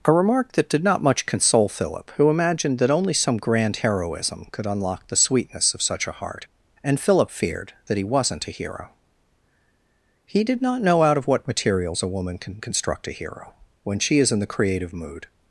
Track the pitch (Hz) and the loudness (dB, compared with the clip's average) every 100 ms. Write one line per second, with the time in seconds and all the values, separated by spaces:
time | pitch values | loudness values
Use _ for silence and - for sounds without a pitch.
0 | - 165 196 262 247 - 151 151 190 180 | 6 4 4 0 0 -2 0 0 0 2
1 | 143 127 - 101 - 117 104 - 80 82 | 2 0 -2 0 4 4 2 -2 -6 -6
2 | - - 147 160 170 165 151 123 123 151 | -10 0 2 2 0 -2 -2 0 2 2
3 | 190 151 - 113 - 113 110 104 117 98 | 0 0 0 0 0 2 2 0 0 0
4 | 85 80 87 87 - - 104 101 92 92 | -2 -4 -6 -8 -12 -8 -6 -4 -4 -6
5 | - - - 131 - - - - - - | 0 2 4 4 2 -2 -2 0 -4 -2
6 | - - - - - _ _ _ 143 139 | -6 -6 -10 -10 -16 _ _ _ -2 0
7 | - 185 - - 92 87 98 _ - 101 | 4 4 4 0 -4 -4 -12 _ -4 -4
8 | 98 135 123 78 - - 90 - - _ | 0 0 0 -4 -8 -8 -8 -10 -14 _
9 | _ _ _ _ _ _ _ _ _ _ | _ _ _ _ _ _ _ _ _ _
10 | _ _ _ 196 220 247 254 254 185 170 | _ _ _ 0 0 0 -2 0 2 6
11 | 156 147 139 127 - - 113 95 87 85 | 4 4 2 0 0 -2 0 0 0 -4
12 | 92 95 90 90 - 101 117 - - - | -4 -4 -6 -8 -10 -12 -6 -4 -4 -4
13 | - - 78 - - _ - _ - 101 | -8 -10 -12 -12 -18 _ -20 _ -6 -4
14 | - 147 127 107 101 - 101 92 90 90 | 2 4 4 2 -2 0 0 0 -6 -10
15 | 78 - - _ _ | -12 -12 -16 _ _